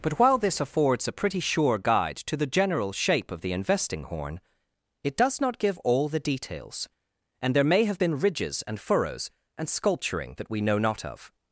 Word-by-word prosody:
But 155 -1 -2
while 260 +2 +7
this 205 -7 0
affords 145 -3 +1
a - - -2
pretty 200 -2 -1
sure 155 -8 +2
guide 115 +3 +1
to - - -4
the 150 -1 -1
general 170 - +1
shape 100 - +1
of 90 - -8
the 90 0 -3
investing 190 - -1
horn, 80 0 -8 0.6
it 140 0 -2
does 260 +3 +3
not 255 -4 -1
give 200 -3 +1
all 130 +5 +2
the 160 +1 -1
details, 140 -2 -5 0.5
and 130 0 0
there 140 - +6
may 185 +10 +5
have 205 -4 -2
been 165 -6 +1
ridges 145 - 0
and 105 0 -6
furrows - - -1 0.3
and - - -6
sculpturing - - -1
that - - -9
we 110 -1 -3
know 105 0 +2
not 110 0 0
of. - - -12
145 Hz, 200 wpm, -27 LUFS, -, 0.6 s, while